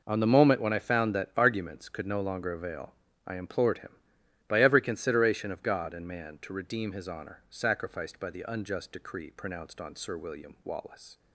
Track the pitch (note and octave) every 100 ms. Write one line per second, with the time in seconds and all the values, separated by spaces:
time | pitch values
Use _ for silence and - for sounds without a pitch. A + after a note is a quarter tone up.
0 | - A2 A2 C3 D3 C3 A2 G#2+ - A#2+
1 | A2 G2 F#2+ - B2 G#2 E2+ D2 - -
2 | F#2+ G2+ G2 F#2 F2 E2+ F2 D2+ - _
3 | _ _ - F#2 F#2 - A#2+ - - _
4 | _ _ _ _ _ G#2+ C3 C#3 B2 A2
5 | - A#2 A2+ G#2 G#2 F2+ A#2 F#2+ E2 F2
6 | F2 F2 D#2 D2+ - F#2+ F2+ A2+ G#2+ G2
7 | F2+ E2 D2 - _ - A#2 G#2 - F#2
8 | D#2+ - F2+ F2 - A2+ G2 F#2+ - -
9 | - F#2 D2+ - G2 F2 D#2 - D#2 D2+
10 | - F2 D#2+ D2 D2 - F2 E2 - -
11 | - - _